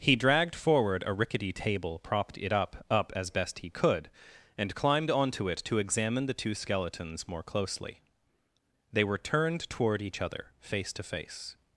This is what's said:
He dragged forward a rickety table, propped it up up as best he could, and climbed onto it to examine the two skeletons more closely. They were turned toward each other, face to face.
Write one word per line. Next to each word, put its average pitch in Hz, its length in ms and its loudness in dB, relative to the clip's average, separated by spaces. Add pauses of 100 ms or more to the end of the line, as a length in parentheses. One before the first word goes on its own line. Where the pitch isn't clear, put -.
He 139 140 8
dragged 143 400 4
forward 110 500 2
a 104 80 -2
rickety 98 400 -2
table, 90 460 -2
propped - 400 -2
it 98 120 -2
up 101 380 0
up 107 240 2
as 92 140 -4
best - 300 -2
he 90 100 -10
could, 87 400 2 (480)
and 101 180 -2
climbed 151 360 2
onto 131 360 0
it 87 200 0
to 117 100 0
examine 110 480 0
the 135 80 -2
two 110 220 -4
skeletons 87 760 -4
more 82 140 -6
closely. - 580 -4 (920)
They 110 100 6
were 101 140 2
turned 160 540 -2
toward 107 320 2
each 98 180 -6
other, - 380 -6
face - 340 -4
to - 100 -8
face. - 540 -10 (200)